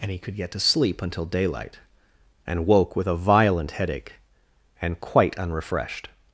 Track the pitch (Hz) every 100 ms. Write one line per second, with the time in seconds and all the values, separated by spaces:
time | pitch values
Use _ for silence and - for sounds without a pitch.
0 | 101 92 - 101 90 101 - - 120 87
1 | 87 - 85 92 95 64 53 - _ _
2 | _ _ _ _ - 85 82 101 87 95
3 | 92 85 92 104 107 87 73 - 90 71
4 | - - _ _ _ _ _ _ 87 85
5 | - 135 95 - 90 80 - 80 - -
6 | - _ _